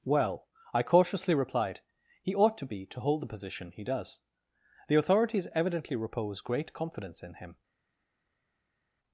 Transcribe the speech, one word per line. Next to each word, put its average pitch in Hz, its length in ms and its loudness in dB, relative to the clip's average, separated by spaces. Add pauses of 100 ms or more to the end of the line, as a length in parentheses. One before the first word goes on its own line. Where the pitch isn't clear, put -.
"Well," 113 440 0 (260)
I 120 80 4
cautiously 175 540 4
replied, 120 460 -2 (420)
"he 190 100 -2
ought 214 240 4
to - 80 -8
be 95 220 -8
to - 140 -10
hold 147 200 0
the 127 60 -8
position 95 440 -10
he 104 120 -12
does. 117 340 -4 (680)
The 147 80 2
authorities 196 540 4
evidently 165 480 0
repose 107 420 -4
great 131 340 -4
confidence 104 480 -8
in 87 120 -12
him." 87 240 -14 (1600)